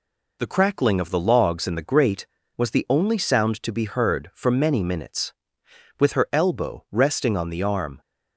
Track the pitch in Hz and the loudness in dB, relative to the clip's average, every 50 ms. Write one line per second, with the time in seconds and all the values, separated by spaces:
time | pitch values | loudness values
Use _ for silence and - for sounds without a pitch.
0 | _ _ _ _ _ _ _ _ 123 - - - 190 202 196 - 131 113 98 92 | _ _ _ _ _ _ _ _ -8 -4 2 2 2 2 2 2 2 2 2 2
1 | 87 - 95 90 85 107 120 123 107 85 85 82 - 98 85 82 80 - 127 151 | 0 0 -2 0 2 4 4 6 4 4 0 -2 -4 -4 -4 -4 -4 0 2 2
2 | 143 113 98 - - _ _ _ _ _ _ - 120 113 - 135 - - 135 151 | 2 2 0 -4 -10 _ _ _ _ _ _ -4 -4 0 0 -2 0 2 0 0
3 | 185 214 226 202 - - 135 113 107 110 113 - - - 101 117 110 98 - 127 | 2 0 -2 -2 0 0 2 2 2 0 -2 -4 -6 -6 -4 -4 -4 -4 -2 0
4 | 120 101 85 71 73 87 _ - - 127 123 131 147 160 147 110 90 87 90 82 | 0 0 0 -2 -6 -12 _ -4 -2 0 0 2 2 2 0 0 0 0 -2 -4
5 | 65 - _ - - - _ _ _ _ _ _ _ _ - - _ _ _ _ | -6 -8 _ -8 -8 -8 _ _ _ _ _ _ _ _ -20 -20 _ _ _ _
6 | 143 139 - 143 - _ - 151 175 190 147 95 85 65 55 - _ _ - 110 | 0 0 2 0 0 _ 2 0 2 0 0 -2 -6 -6 -6 -12 _ _ 2 2
7 | 131 147 - - - 123 104 92 85 85 85 85 95 104 101 95 82 73 69 65 | 2 2 2 0 0 0 0 0 -2 -2 -4 -2 -2 -2 -2 -2 -4 -6 -10 -14
8 | _ _ _ _ _ _ _ | _ _ _ _ _ _ _